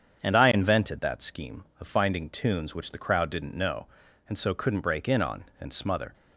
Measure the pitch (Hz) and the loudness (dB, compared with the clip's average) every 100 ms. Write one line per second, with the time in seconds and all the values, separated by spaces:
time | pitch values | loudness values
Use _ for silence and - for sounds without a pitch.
0 | _ _ 98 107 131 104 95 107 101 - | _ _ 2 6 6 6 6 4 2 -4
1 | 73 62 - - 67 - - _ - 110 | -6 -4 -6 -6 -10 -12 -18 _ -2 2
2 | 98 90 78 - 123 90 78 82 - - | 2 0 -4 -2 0 0 -4 -6 -8 -8
3 | - 90 82 82 71 - 98 64 - - | 0 2 2 -2 -6 -4 -2 -4 -10 -20
4 | - _ _ 107 104 92 135 101 87 78 | -20 _ _ -2 -2 0 -2 0 -2 -2
5 | 117 131 73 50 - _ - - 98 85 | 0 0 0 -4 -14 _ -6 -4 -2 -4
6 | 55 - _ | -6 -14 _